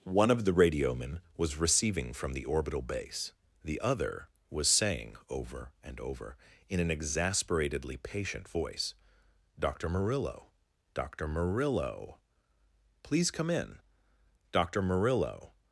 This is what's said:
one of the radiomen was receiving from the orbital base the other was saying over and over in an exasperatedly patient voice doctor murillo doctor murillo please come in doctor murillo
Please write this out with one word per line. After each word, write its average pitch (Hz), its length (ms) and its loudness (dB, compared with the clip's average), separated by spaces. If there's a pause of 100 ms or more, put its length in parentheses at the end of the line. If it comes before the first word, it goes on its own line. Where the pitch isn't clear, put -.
one 101 280 6
of 117 140 2
the 95 80 4
radiomen 71 680 4 (160)
was 78 220 -2
receiving 82 540 2
from 65 200 -6
the 62 100 -6
orbital 73 380 0
base - 520 -8 (300)
the 76 180 -4
other 76 480 -2 (200)
was - 180 -2
saying 58 480 0 (140)
over 62 440 -8 (100)
and 64 180 -12
over 62 380 -8 (320)
in 90 100 0
an 85 100 2
exasperatedly 76 1080 0
patient - 500 -6
voice - 480 -4 (640)
doctor 76 300 -2
murillo 98 640 -2 (420)
doctor 65 320 -4
murillo 82 960 0 (840)
please 175 300 2
come 165 180 -2
in 135 300 -2 (720)
doctor 90 300 2
murillo 92 680 2 (220)